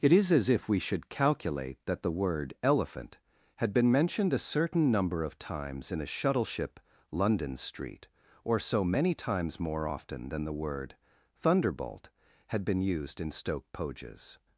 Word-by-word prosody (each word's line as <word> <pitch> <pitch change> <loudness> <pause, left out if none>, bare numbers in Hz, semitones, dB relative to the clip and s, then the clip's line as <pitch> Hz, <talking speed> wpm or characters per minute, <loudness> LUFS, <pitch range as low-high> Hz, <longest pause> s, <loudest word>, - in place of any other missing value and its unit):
It 140 - +6
is 185 +1 +8
as 135 -7 +6
if 125 -5 +3
we 105 -3 +3
should 95 -2 -3
calculate 75 - 0
that - - -2
the - - 0
word 80 -6 -2
'elephant' - - +1 0.4
had - - 0
been 120 +3 +5
mentioned 170 - +3
a - - +3
certain 160 -1 +2
number 90 -7 +2
of 75 - -6
times 70 -2 -7
in 80 - -2
a 75 - -6
shuttleship 130 - -1 0.3
London 95 -10 +1
street, - - -7 0.4
or 115 -1 +2
so 110 -2 +1
many 145 - +3
times 90 - -3
more 80 -2 -2
often 70 -4 -6
than 75 +2 -4
the 75 -1 -5
word 70 -4 -5 0.4
'thunderbolt' - - +1 0.4
had 105 -3 -2
been 95 -1 +1
used 80 -7 -2
in 80 -2 -4
Stoke - - -4
Poges. - - -9
90 Hz, 165 wpm, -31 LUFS, 75-120 Hz, 0.4 s, is